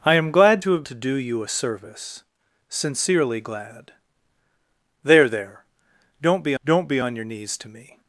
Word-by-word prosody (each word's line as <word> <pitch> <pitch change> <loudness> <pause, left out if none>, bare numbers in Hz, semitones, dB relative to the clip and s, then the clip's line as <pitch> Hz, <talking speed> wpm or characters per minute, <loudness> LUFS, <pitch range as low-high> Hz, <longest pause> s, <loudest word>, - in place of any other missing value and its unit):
"I 160 +1 +5
am 160 -1 +1
glad 195 +4 +6
to 190 -1 -1
have 165 -4 -1
to 140 -2 -14
do 130 +2 -5
you 120 -4 -5
a - - -13
service - - -7 0.5
sincerely 145 -4 -1
glad. 110 +1 -14 1.1
There 155 -1 +7
there! 105 -3 -9 0.6
Don't 175 +3 +1
be 145 -2 -1
don't 170 +3 +2
be 140 -2 -1
on 125 -1 -4
your 110 0 -9
knees 105 -2 -8
to - - -16
me!" 115 +6 -23
135 Hz, 170 wpm, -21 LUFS, 115-160 Hz, 1.1 s, There